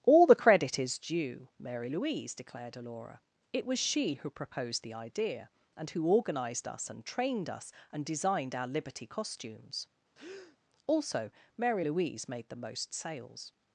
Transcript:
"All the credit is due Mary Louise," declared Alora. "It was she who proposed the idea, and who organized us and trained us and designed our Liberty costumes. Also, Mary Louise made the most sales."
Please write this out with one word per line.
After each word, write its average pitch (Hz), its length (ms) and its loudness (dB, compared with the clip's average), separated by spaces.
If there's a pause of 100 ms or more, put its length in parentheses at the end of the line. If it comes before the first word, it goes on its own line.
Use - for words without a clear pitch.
"All 320 220 12
the 262 100 12
credit 175 440 6
is 127 180 -2
due 135 520 -4 (100)
Mary 123 280 -6
Louise," 160 460 -4
declared 120 420 -12
Alora. 117 460 -12 (320)
"It 262 140 -4
was 254 100 0
she 233 380 0
who - 160 -8
proposed 123 500 -6
the 110 140 -10
idea, 120 560 -6 (240)
and 156 160 -10
who 160 160 -2
organized 147 640 2
us - 200 -10
and 117 160 -14
trained 247 440 -4
us 113 240 -10 (180)
and 151 140 -4
designed 156 500 -2
our 127 140 -4
Liberty 131 380 -6
costumes. - 800 -10 (960)
Also, 196 460 -2 (260)
Mary 220 280 0
Louise 151 440 -2
made 120 220 -10
the 120 80 -12
most 120 380 -10
sales." 117 580 -12 (220)